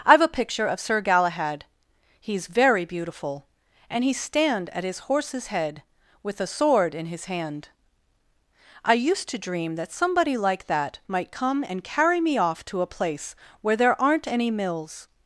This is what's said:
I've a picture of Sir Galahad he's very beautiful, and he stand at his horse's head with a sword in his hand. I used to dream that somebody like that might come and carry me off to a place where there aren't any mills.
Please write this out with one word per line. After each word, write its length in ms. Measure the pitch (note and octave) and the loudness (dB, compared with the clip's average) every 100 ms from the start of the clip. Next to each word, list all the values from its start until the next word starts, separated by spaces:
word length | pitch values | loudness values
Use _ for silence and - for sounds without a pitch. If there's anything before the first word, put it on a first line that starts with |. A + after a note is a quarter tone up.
I've 160 | - D4+ | 10 8
a 60 | D#4+ | 8
picture 400 | - A3+ - G#3+ | 0 -4 -2 -2
of 120 | F#3 | -2
Sir 220 | - A3 | -2 -2
Galahad 640 | G3 F3+ F3 E3 D3+ D3+ - _ _ _ _ _ | 2 2 2 -2 -6 -6 -12 _ _ _ _ _
he's 260 | - G3+ - | -6 -6 -2
very 400 | F3 C4 G#3 E3+ | 4 4 4 -2
beautiful, 600 | F3 E3+ - D3 C#3+ _ _ _ _ _ | -6 -8 -6 -8 -8 _ _ _ _ _
and 140 | A#3 | -2
he 100 | C4 | 0
stand 560 | B3+ - D4 D#4 A3 F3 | 0 -2 0 2 0 -2
at 140 | - | -4
his 160 | F#3 F3+ | -6 -8
horse's 480 | - C#4 C#4+ B3+ - | -2 -2 0 -8 -6
head 340 | F#3+ D#3 C#3 _ _ _ _ | -4 -4 -6 _ _ _ _
with 180 | G#3 G3 | -10 -4
a 60 | F#3 | -6
sword 480 | - D4+ B3 E3+ | 0 4 4 4
in 120 | D3+ E3 | -2 -8
his 200 | E3+ - | -10 -6
hand. 440 | F3+ D#3+ D3 - _ _ _ _ _ _ _ _ _ - - | -6 -4 -8 -12 _ _ _ _ _ _ _ _ _ -20 -6
I 100 | - | 2
used 340 | A#3+ C4 F#4+ - | 2 2 -2 -4
to 80 | A3+ | -8
dream 380 | F#3 F3 E3 D#3+ | -4 -4 -4 -4
that 160 | D#3+ | -8
somebody 460 | - F4+ F4+ D#4 B3 | -2 0 2 2 2
like 280 | G3 F#3+ - | 0 -2 -2
that 320 | D#3 C#3+ - - | -2 -2 -8 -4
might 240 | F#3 - | -4 -4
come 340 | - B3+ C#4 C#4 | -4 -2 -2 -4
and 160 | F#3 | -6
carry 380 | - - D#4+ F4 | -4 2 2 4
me 160 | E4 C4 | 2 2
off 280 | - G#3+ | 2 0
to 160 | - F#3+ | -6 -4
a 60 | F3 | -4
place 480 | - F3 D3 - - - - | -2 -4 -4 -10 -16 -20 -6
where 160 | G#3+ A3 | -2 4
there 220 | B3 - | 4 4
aren't 260 | C4+ D#4+ C#4 | 2 2 0
any 240 | A#3+ A#3 | -2 0
mills. 560 | A3 F#3+ E3 D#3 - - _ | 0 -2 -4 -8 -18 -20 _